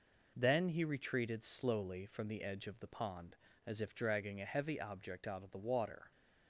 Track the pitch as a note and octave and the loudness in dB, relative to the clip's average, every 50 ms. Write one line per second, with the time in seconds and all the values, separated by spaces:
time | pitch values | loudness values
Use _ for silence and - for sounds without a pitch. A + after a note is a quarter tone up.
0 | _ - - - - - _ B2+ A#2+ B2 C#3 E3 F#3 F3+ D#3 E3+ E3 D#3 D3 C3 | _ -20 -20 -20 -20 -14 _ 4 6 6 8 8 6 4 2 2 2 2 0 -2
1 | - - - B2+ A#2 G#2 A2+ A2 - - - - - B2 A2+ G#2+ G2 F#2 F#2 F#2 | 0 2 2 2 4 2 0 0 0 0 0 2 4 4 4 4 2 0 -4 -4
2 | G2 G#2 - - A2 G#2 A2 G2 - G2 G2+ G2 - G#2+ F#2 - - - - - | -6 -6 -6 -4 -2 -2 -2 -2 -2 -4 -4 -4 -6 -8 -6 -8 -10 -10 -2 -2
3 | A#2+ G2+ F2+ F2 F2 F2+ - _ - - - _ _ A2+ A2 G#2 G#2+ G2 - - | -2 -2 -2 -4 -10 -12 -14 _ -20 -20 -20 _ _ -4 -2 -2 -2 -2 -2 0
4 | A#2+ A2 G#2+ G#2 G2+ G#2 G2+ G2 G2 - - D3 C#3+ D#3+ D3+ - F#2+ G#2+ G2+ F#2+ | 2 2 2 2 2 -2 -4 -4 -6 -2 -2 -2 0 0 -2 -2 -4 -6 -6 -8
5 | - G2 F2+ F2+ - A2 G2 F#2+ G2 F#2+ - G2 G2 A#2 B2+ B2 G#2+ G2+ - - | -6 -8 -8 -6 -4 -6 -6 -6 -6 -8 -10 -6 -2 2 2 2 2 0 -4 -12
6 | - - _ - - _ _ _ _ | -16 -20 _ -20 -20 _ _ _ _